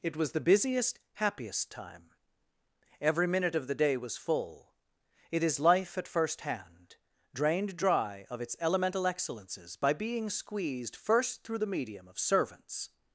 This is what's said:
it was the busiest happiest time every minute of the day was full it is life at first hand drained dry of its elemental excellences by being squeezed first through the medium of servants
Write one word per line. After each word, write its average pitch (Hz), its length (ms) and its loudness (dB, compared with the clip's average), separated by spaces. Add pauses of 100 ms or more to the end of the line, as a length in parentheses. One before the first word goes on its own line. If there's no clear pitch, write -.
it 170 140 -4
was 151 160 0
the 151 100 0
busiest 208 580 4 (160)
happiest - 560 -4
time 87 400 -14 (920)
every 156 240 4
minute 180 280 0
of 143 120 0
the 135 80 -2
day 139 240 4
was 117 180 -6
full 95 560 -4 (580)
it 165 120 2
is 151 180 0
life 175 380 4
at 180 100 -6
first 160 320 0
hand 90 560 -10 (380)
drained 175 420 0
dry 120 540 2
of 120 100 -6
its 120 200 -6
elemental 185 460 2
excellences 107 680 -6
by 143 160 4
being 220 380 -2
squeezed 147 680 -4
first - 480 0
through 226 140 -4
the 208 80 0
medium 110 420 -6
of 92 100 -12
servants - 720 -2 (240)